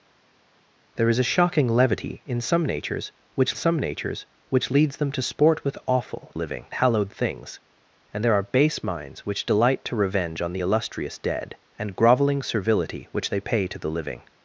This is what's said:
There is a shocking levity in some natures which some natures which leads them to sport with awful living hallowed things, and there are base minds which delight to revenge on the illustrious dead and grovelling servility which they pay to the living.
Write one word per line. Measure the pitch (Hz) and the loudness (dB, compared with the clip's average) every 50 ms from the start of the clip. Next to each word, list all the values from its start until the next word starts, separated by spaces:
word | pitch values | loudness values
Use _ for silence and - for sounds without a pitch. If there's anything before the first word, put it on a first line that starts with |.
| _ _ _ _ _ _ _ _ _ _ _ _ _ _ _ _ _ _ _ | _ _ _ _ _ _ _ _ _ _ _ _ _ _ _ _ _ _ _
There | - 113 117 | 2 2 4
is | 117 120 | 4 2
a | 127 | 2
shocking | - - - 175 180 - 156 135 120 | 0 2 2 2 2 2 2 2 4
levity | 113 120 127 123 110 - - - - - _ | 4 4 4 4 2 -2 -2 -8 -8 -10 _
in | - 123 120 | -6 -4 -4
some | - - 170 170 170 | 0 0 0 0 2
natures | 113 80 76 - - - 92 - - _ _ _ _ _ | 0 -2 -4 -4 -4 -6 -6 -6 -8 _ _ _ _ _
which | - 131 - - | 0 0 0 0
some | - - 170 175 156 | 0 0 0 2 2
natures | 98 76 73 - - 98 90 - - _ _ _ _ _ | 0 -2 -4 -4 -4 -6 -6 -6 -10 _ _ _ _ _
which | 131 127 - - | 0 0 0 4
leads | 127 143 156 147 - | 4 4 4 2 0
them | - 151 139 | -2 -4 -2
to | 139 - 123 | -2 -4 -6
sport | - - - 147 160 160 - - | -6 0 4 4 4 4 2 -2
with | 139 - - _ | -6 -6 -4 _
awful | - 127 127 - - - - - - - | 0 0 0 0 -4 -10 -12 -12 -10 -6
living | 82 82 73 71 62 60 - - | -6 -4 -4 -6 -8 -8 -10 -2
hallowed | - 127 127 117 107 101 101 | 0 2 2 4 2 0 -2
things, | - - 127 98 69 58 - - - - _ _ _ _ _ _ _ _ _ _ | -2 -4 -4 -4 -4 -6 -12 -16 -18 -20 _ _ _ _ _ _ _ _ _ _
and | - 107 | -6 0
there | 110 120 107 | 2 4 2
are | 101 98 - | 2 2 2
base | - 127 147 156 - - | 2 4 4 4 0 -4
minds | - 101 87 78 73 67 95 - - | -4 -4 -4 -6 -8 -12 -14 -8 -6
which | 101 101 - - | -4 -4 -4 0
delight | - 110 104 117 127 139 - _ | 2 4 4 4 4 2 0 _
to | - 127 | -4 0
revenge | 110 101 95 98 98 87 82 80 78 | 0 0 2 2 0 -2 -2 -4 -4
on | 85 85 | -4 -4
the | 90 95 | -2 -2
illustrious | 87 92 104 113 - - - - 73 71 - - | 0 0 0 0 -2 -4 -6 -6 -6 -6 -8 -6
dead | - 90 80 67 - - - _ _ _ _ - | -4 -4 -4 -4 -6 -10 -14 _ _ _ _ -8
and | 107 104 95 | -8 -8 0
grovelling | - 113 117 127 127 143 143 139 143 | 4 6 6 6 6 4 0 0 -2
servility | - - - 107 92 110 110 95 82 - - 71 - - | -4 -2 -4 0 2 2 2 2 0 -2 -6 -10 -12 -4
which | - 101 - - | -6 -4 -4 -2
they | 107 101 | -4 -4
pay | - - 123 107 95 92 | -2 0 0 0 0 -2
to | - 90 | -4 -6
the | - 78 | -4 -4
living. | 80 82 76 71 62 58 - _ _ _ | -4 -2 -4 -6 -8 -10 -14 _ _ _